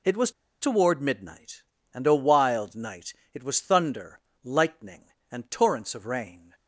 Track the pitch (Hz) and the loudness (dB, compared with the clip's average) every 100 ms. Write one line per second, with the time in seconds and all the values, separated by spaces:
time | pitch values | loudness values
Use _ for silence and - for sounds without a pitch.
0 | 190 190 247 _ _ _ 285 220 175 156 | -2 0 -4 _ _ _ -2 2 2 2
1 | 139 104 90 - - - _ _ _ 127 | -2 -4 -8 -18 -20 -20 _ _ _ -2
2 | 139 151 135 147 131 117 104 107 113 92 | 2 2 6 4 4 0 -4 -10 -12 -12
3 | - - _ 143 127 127 - 185 165 110 | -16 -18 _ -12 -6 -6 2 2 2 -6
4 | 87 - _ _ 123 143 165 _ 104 80 | -14 -20 _ _ -4 0 0 _ -20 -20
5 | _ _ _ 123 117 - 233 131 107 117 | _ _ _ -14 -12 0 0 0 -8 -12
6 | 107 123 101 87 85 _ | -6 -6 -8 -16 -20 _